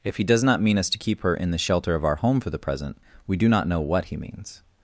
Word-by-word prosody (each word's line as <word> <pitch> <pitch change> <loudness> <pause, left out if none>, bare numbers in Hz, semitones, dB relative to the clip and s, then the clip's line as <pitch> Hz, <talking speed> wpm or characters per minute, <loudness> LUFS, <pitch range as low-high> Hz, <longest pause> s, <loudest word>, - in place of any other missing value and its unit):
If - - -6
He - - 0
does 115 0 +3
not 130 -1 +3
mean 105 -1 +3
us 95 -2 0
to 95 - +1
keep 110 0 -4
her 90 -2 +1
in 90 0 -3
the 85 - -2
shelter 85 -1 0
of 80 - -4
our 75 -1 +1
home 125 - +1
for 120 - -7
the - - -6
present, 70 0 -7 0.3
we 95 - -1
do 115 +5 +2
not 105 -5 +3
know 85 -1 -1
what 85 +5 -1
He - - -10
means. - - -13
90 Hz, 310 wpm, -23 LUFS, 85-110 Hz, 0.3 s, does